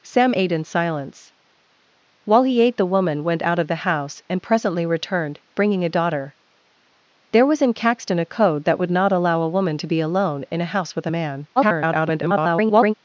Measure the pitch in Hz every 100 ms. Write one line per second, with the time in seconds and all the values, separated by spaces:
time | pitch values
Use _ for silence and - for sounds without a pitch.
0 | - 254 254 226 185 165 156 175 170 156
1 | 135 - - _ _ _ _ _ _ _
2 | _ _ - 220 254 240 240 240 185 190
3 | 180 147 160 165 170 170 160 165 190 156
4 | 139 - _ 185 - 226 220 175 170 165
5 | - 185 151 147 _ - 208 190 175 175
6 | 170 151 139 _ _ _ _ _ _ _
7 | _ _ _ 226 269 302 262 220 226 208
8 | - 175 165 - 202 147 156 160 175 175
9 | 196 180 175 165 160 185 185 151 160 160
10 | 160 185 190 143 - 165 175 196 165 -
11 | 160 170 156 139 147 254 285 165 160 156
12 | 160 160 156 202 165 170 220 208 208 214